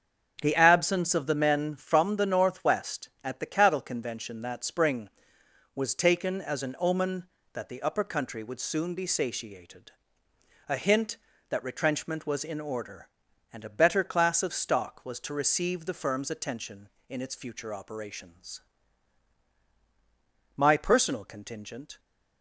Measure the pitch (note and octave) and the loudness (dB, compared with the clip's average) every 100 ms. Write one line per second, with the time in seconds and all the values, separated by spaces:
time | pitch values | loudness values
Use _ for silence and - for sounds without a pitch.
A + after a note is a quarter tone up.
0 | _ _ _ - D3 D#3 E3 F3 - F#3+ | _ _ _ -2 0 8 10 10 4 0
1 | F3 E3+ C#3 D3 D3+ D3 D3+ C#3+ - D#3+ | 2 0 0 2 4 2 0 -6 4 4
2 | F#3 G#3 G3 F#3 F#3 - D#3 G#2+ - - | 4 0 2 4 2 2 2 2 -2 -12
3 | - _ C3 - - - G3+ D3 - A#2+ | -14 _ -10 -8 -4 6 6 6 -4 -6
4 | A#2 A2+ - A2+ A#2+ A#2+ - - D#3+ B2 | -6 -8 -8 -8 -6 -6 -6 2 2 2
5 | G#2 _ _ _ _ _ _ - C3 - | -8 _ _ _ _ _ _ -4 -4 0
6 | F3 F3 F#3 F#3+ D3 C#3+ C3 C3 F3+ F3+ | 0 0 -2 -6 -6 -6 -6 -2 0 0
7 | F#3 F#3 F3+ _ _ - G#2+ B2+ C#3+ - | 0 -4 -10 _ _ -12 -10 -4 -4 -2
8 | - D#3 C3 A#2 A2 B2+ - D#3 E3+ F3 | -4 -4 -4 -8 -8 -8 -4 -4 -4 -6
9 | F3+ - C3 - A2 F#2+ F2 F2+ - _ | -4 -2 -2 -4 -10 -14 -18 -20 -20 _
10 | _ _ _ _ _ _ - C3+ F#3 A3 | _ _ _ _ _ _ -6 -2 4 4
11 | A3 - _ _ _ B2+ B2+ - D#3 D3+ | 2 -10 _ _ _ -4 -4 0 0 0
12 | - D#3+ D3+ C#3+ D#3 D3+ D3+ B2 G#2 F#2 | -4 -6 -4 -4 -4 -8 -6 -6 -6 -14
13 | - _ _ _ _ A2+ A2 G#2 E3+ G3 | -20 _ _ _ _ -14 -12 4 6 6
14 | F#3 F3 E3+ E3 F3 - - C3+ G#2+ - | 0 2 2 2 -2 -4 0 0 0 -10
15 | B2+ A#2+ - D3 C#3 - F3 F3+ D#3+ E3+ | -12 -10 -6 -2 -2 0 -2 -4 -6 -4
16 | C#3+ C3 C#3 D3+ - A#2 - G2+ G2+ _ | -2 -2 -4 -6 -6 -6 -10 -14 -18 _
17 | _ B2+ C3 - B2 A2 A2+ G2+ - A2 | _ -8 -8 -8 -12 -10 -10 -10 -10 -10
18 | G#2+ - F2+ E2+ - - _ _ _ _ | -10 -12 -16 -20 -16 -16 _ _ _ _
19 | _ _ _ _ _ _ _ _ _ _ | _ _ _ _ _ _ _ _ _ _
20 | _ _ _ _ _ - C#3+ D3+ - B3 | _ _ _ _ _ 2 4 4 4 2
21 | - B2 G2 G#2 G2+ A2 G#2 A#2+ D3 - | 2 -4 -8 -16 -12 -12 -12 -14 -14 -20
22 | _ _ _ _ | _ _ _ _